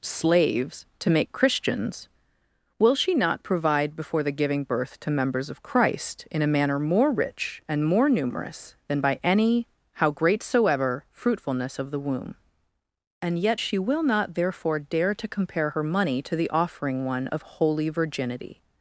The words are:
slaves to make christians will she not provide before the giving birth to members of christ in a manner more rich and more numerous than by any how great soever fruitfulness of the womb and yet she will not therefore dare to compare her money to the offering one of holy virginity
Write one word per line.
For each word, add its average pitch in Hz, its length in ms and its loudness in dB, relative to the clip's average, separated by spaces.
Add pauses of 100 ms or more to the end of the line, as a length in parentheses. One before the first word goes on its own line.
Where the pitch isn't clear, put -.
slaves 156 840 0 (140)
to - 100 0
make 160 220 2
christians - 760 -2 (720)
will 233 160 6
she 370 180 0
not 190 300 2
provide 151 520 2
before 156 280 -2
the 143 80 0
giving 143 320 0
birth 127 380 -2
to 151 100 -4
members 135 380 0
of - 140 -12
christ - 680 0
in 156 100 0
a 151 60 2
manner 143 320 2
more 185 320 2
rich - 560 -4
and 151 180 0
more 208 240 4
numerous - 680 -2 (120)
than 143 140 0
by 139 220 0
any 220 440 2 (260)
how 156 180 2
great 175 300 2
soever 143 680 2
fruitfulness 131 680 -2
of 139 140 -6
the 143 80 -4
womb 139 360 -4 (880)
and 175 160 -2
yet 214 240 0
she - 180 -2
will 262 260 0
not 214 320 0
therefore 170 440 0
dare 165 340 0
to 208 140 -8
compare 170 440 -2
her 151 140 -2
money 156 400 0
to - 140 -4
the 165 140 -2
offering 143 540 -2
one 131 240 -4
of - 140 -6
holy 156 460 -2
virginity 143 720 -6 (200)